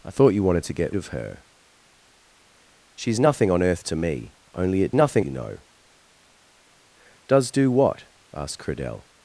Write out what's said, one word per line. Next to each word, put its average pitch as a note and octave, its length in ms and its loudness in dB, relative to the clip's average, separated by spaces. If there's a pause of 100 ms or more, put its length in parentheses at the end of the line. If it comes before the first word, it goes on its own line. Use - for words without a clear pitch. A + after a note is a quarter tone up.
"I - 80 -14
thought C3+ 220 6
you G2+ 100 0
wanted F2 220 2
to - 80 -10
get D#2 220 -4
of F2 120 -6
her." G#1 360 -10 (1500)
"She's A#2 240 -4
nothing C3+ 320 4
on F2 120 2
earth F2+ 200 0
to E2 120 -6
me; D2 380 -4 (200)
only F#2 300 0
it - 120 -2
nothing, C3+ 300 2
you C#2 80 -6
know" A1+ 280 -10 (1700)
"Does C3 240 4
do C3+ 220 2
what?" B2 340 2 (280)
asked C#2+ 260 -10
Cradell. B1 460 -8 (200)